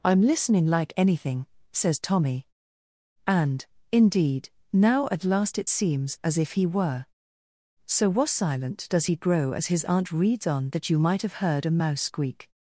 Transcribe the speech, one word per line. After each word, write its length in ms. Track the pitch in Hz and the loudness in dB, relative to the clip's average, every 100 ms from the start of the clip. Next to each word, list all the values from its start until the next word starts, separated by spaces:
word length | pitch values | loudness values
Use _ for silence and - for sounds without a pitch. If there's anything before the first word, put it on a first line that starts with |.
"I'm 180 | 185 190 | 4 4
listening 460 | 226 320 - 202 160 | 4 2 2 2 4
like 260 | 165 160 - | 2 -2 2
anything," 480 | 190 165 139 127 131 - - | 2 2 -2 -4 -8 -16 -10
says 280 | - 180 151 | -2 -2 -2
Tommy. 480 | - 190 143 127 - _ _ _ _ _ _ _ - | 0 0 0 -2 -8 _ _ _ _ _ _ _ 0
And, 380 | 185 147 131 - - _ | 2 2 -2 -8 -20 _
indeed, 580 | 233 214 190 151 135 - _ _ | 4 4 4 0 0 -8 _ _
now 340 | 190 214 262 285 | 4 4 4 0
at 120 | 170 | -2
last 360 | 185 196 208 - | 0 0 0 -4
it 100 | - | -6
seems 520 | - 190 139 135 - | -2 0 0 -4 -4
as 140 | 165 160 | -2 -2
if 160 | 156 | -2
he 120 | 196 | 0
were. 400 | 180 190 175 127 - _ _ _ _ _ _ _ | 0 0 -2 -4 -8 _ _ _ _ _ _ _
So 240 | - - 202 | -6 0 0
was 220 | 190 294 | 2 -2
silent 560 | - 175 131 131 202 - | -2 -2 -2 -4 -8 -2
does 180 | 180 | -2
he 100 | 151 | 0
grow 380 | 165 180 170 135 | -2 0 0 0
as 140 | - - | -4 -2
his 180 | 175 | -2
aunt 260 | - 180 180 | 0 -2 0
reads 360 | 156 196 240 170 | 0 0 0 -2
on 240 | 139 135 | -2 -4
that 180 | 160 - | -6 -2
you 100 | 156 | 0
might 220 | 160 190 | 2 0
have 140 | 202 | -4
heard 300 | - 185 143 | -4 -2 -2
a 60 | 160 | 0
mouse 300 | 165 160 143 | 0 0 -2
squeak. 480 | - - 135 - - _ | -6 -4 -6 -6 -20 _